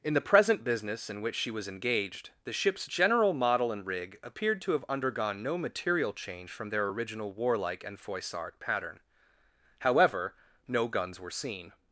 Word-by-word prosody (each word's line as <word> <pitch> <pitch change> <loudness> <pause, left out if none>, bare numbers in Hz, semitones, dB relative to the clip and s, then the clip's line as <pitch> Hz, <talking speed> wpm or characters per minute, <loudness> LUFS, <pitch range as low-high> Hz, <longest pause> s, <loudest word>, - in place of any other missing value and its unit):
In 150 -1 0
the 145 - +5
present 210 +1 +7
business 110 -2 -2
in 105 0 -8
which 115 +2 -3
she 120 - -1
was 110 -3 -6
engaged, 100 -1 -2
the - - -8
ship's - - +1
general 200 +2 +5
model 120 -3 +3
and 100 -2 -9
rig 95 +1 -5
appeared 215 -2 -1
to - - -1
have 145 - 0
undergone 130 -7 -2
no 170 - -1
material 175 - 0
change 90 0 -10
from 110 - -8
their 105 -1 +1
original 110 0 -5
warlike 110 -5 -1
and 100 -1 -9
Froissart - - -7
pattern. - - -3 0.8
However, - - +4 0.3
no 120 -2 +2
guns 90 -4 -3
were 90 -1 -11
seen. 100 - -6
110 Hz, 170 wpm, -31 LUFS, 100-135 Hz, 0.8 s, present